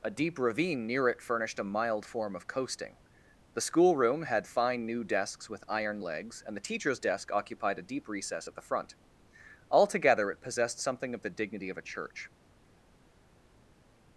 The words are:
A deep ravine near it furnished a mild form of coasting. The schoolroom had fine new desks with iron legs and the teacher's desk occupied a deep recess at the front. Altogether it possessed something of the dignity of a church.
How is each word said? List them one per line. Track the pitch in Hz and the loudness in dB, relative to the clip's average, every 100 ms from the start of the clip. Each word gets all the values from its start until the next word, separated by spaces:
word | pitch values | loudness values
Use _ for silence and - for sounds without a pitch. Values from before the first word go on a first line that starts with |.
A | 110 | -6
deep | 104 165 160 | -2 -2 2
ravine | 123 110 180 139 113 | 0 2 0 0 -2
near | 131 123 | 2 2
it | - | 0
furnished | - 117 110 - | -2 -2 0 -4
a | |
mild | 101 104 117 107 101 | -2 0 0 -2 -4
form | 120 107 | -6 -4
of | 90 - | -6 -6
coasting. | 135 131 - 50 - - - - - - | -6 -4 -6 -8 -12 -20 -20 -20 -20 -10
The | - | -4
schoolroom | - 165 180 151 117 151 | 2 8 8 8 4 4
had | 147 110 95 | 2 0 2
fine | - 120 123 | 2 2 0
new | 113 120 | -2 -4
desks | 107 101 101 - - | 2 2 0 -6 -12
with | 101 - | -12 -2
iron | 107 107 104 | -2 0 -4
legs | 90 78 110 - - | -4 -6 -8 -12 -10
and | 101 | -10
the | |
teacher's | - 220 151 123 | -6 -2 0 2
desk | 107 95 - | 0 0 0
occupied | 104 - 110 104 95 | -2 -2 -2 -2 -2
a | 90 | -6
deep | 92 - | -8 -6
recess | 101 - 85 - | -8 -6 -6 -8
at | |
the | - | -14
front. | - 123 - - _ _ - - - - - | -4 -4 -4 -18 _ _ -20 -20 -20 -20 4
Altogether | 147 202 196 147 110 101 | 6 6 6 4 4 2
it | - | -4
possessed | 127 120 120 - | -6 -2 -2 -2
something | 139 123 131 117 | -4 -4 -6 -6
of | |
the | 107 | -8
dignity | 87 107 104 92 | -4 -6 -4 -8
of | 90 | -8
a | |
church. | - - 76 - - - - - - - - - - - _ - - - - - _ _ - | -10 -10 -10 -12 -16 -18 -20 -20 -20 -20 -20 -20 -20 -20 _ -20 -20 -20 -20 -20 _ _ -20